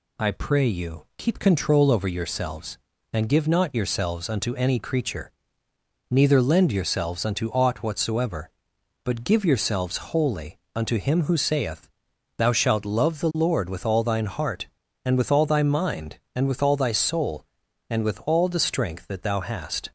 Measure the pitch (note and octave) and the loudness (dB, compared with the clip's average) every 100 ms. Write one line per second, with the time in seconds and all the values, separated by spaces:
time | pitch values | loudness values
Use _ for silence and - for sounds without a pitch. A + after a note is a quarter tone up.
0 | _ - G#2+ - - C#3+ C3 F2 E2+ D#2+ | _ -4 -4 -2 0 2 2 -2 -6 -8
1 | - - - - G3 D#3+ - D3 C#3+ A2 | -16 -4 -4 0 2 2 4 4 6 4
2 | F#2+ F2 E2+ - E2 D#2+ - - _ _ | 0 -4 -6 -4 -6 -6 -12 -16 _ _
3 | _ A2+ A2 D3+ D3+ E3+ F3 A#2+ G2 - | _ -4 2 2 2 2 0 -2 -2 -2
4 | F2+ F2 E2+ A2 - B2 B2+ B2 - C3 | -4 -4 -6 -4 -4 -2 0 0 -2 -4
5 | - E2 - _ _ _ _ _ _ _ | -2 -8 -12 _ _ _ _ _ _ _
6 | _ B2+ C#3 C#3 B2 F3 F3 G2 F2+ - | _ 4 6 6 6 4 4 2 -2 -4
7 | E2+ F2 A2 G2 A2 B2+ B2+ A#2+ A2+ G2+ | -4 -4 -4 -2 -2 0 0 0 -6 -4
8 | - A2 B2 E2+ E2 _ _ _ _ _ | -2 -2 -2 -6 -10 _ _ _ _ _
9 | - A#2+ A#2 G#3+ F#3 B2+ - G2+ F2+ - | -4 -4 0 2 4 2 0 -2 -4 -6
10 | - E3 D3+ F#2 D2+ - _ A#2 A#2 A2 | -4 0 0 -2 -8 -14 _ -4 -2 0
11 | - E3 D3 F3 - D#3 F#2 D#2 - _ | 0 0 2 0 0 -2 -2 -6 -14 _
12 | _ _ _ - A#2 A#2 C3+ G#2+ G#2 G#2+ | _ _ _ 0 0 2 2 0 0 2
13 | C#3+ D#3 D#3+ D#3 D#3+ D3 F#2 F#2 A2+ A2 | 0 0 -2 0 2 2 -2 -2 2 2
14 | A#2 A2+ G#2+ - D3 F#2 - _ _ _ | 2 0 -2 -2 -4 -4 -12 _ _ _
15 | B2+ B2+ B2 D3 D3+ D3+ D3 D3 F3+ - | 0 2 4 2 4 2 2 2 -2 -4
16 | - - _ B2 C3+ B2+ C#3+ C#3 B2+ G#2+ | -10 -14 _ -2 -2 0 0 2 0 0
17 | - E3+ A#2 D2+ _ _ _ _ _ A2+ | -2 0 -2 -4 _ _ _ _ _ 0
18 | G#2+ G#2 - E3 F3+ E3+ - - G2 E2+ | 0 -2 0 0 0 0 -2 -2 -4 -6
19 | - F#2+ G#2 G2+ F2+ G#2 D2+ - - | -8 -6 -2 -2 -4 -8 -6 -8 -8